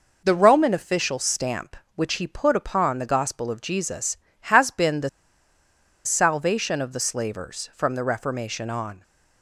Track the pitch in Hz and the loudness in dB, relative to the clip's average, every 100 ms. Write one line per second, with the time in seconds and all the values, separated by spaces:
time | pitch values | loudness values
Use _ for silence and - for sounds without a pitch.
0 | _ _ 190 175 208 285 311 180 - 180 | _ _ 0 6 8 8 4 0 -2 -2
1 | - 127 - - 127 113 - - _ - | -2 -4 -4 -2 -4 -4 -10 -20 _ -4
2 | 160 - 175 - 294 226 - 196 165 127 | -4 -4 -8 0 2 2 0 0 0 0
3 | 120 131 143 - 120 113 - 190 170 101 | 0 0 0 -4 -6 -6 -4 -4 -4 -6
4 | - - _ _ - 220 254 - 165 151 | -8 -8 _ _ 4 4 4 0 0 0
5 | 139 _ _ _ _ _ _ _ _ _ | -4 _ _ _ _ _ _ _ _ _
6 | - - 175 151 165 214 - 156 127 127 | -6 2 2 2 0 -2 -2 -4 -4 -4
7 | - 127 113 101 85 - - - 123 127 | -4 -4 -4 -6 -12 -12 -14 -2 -2 0
8 | 123 113 143 127 113 - 117 117 107 95 | -4 -4 -4 -6 -8 -8 -6 -6 -8 -12
9 | _ _ _ _ | _ _ _ _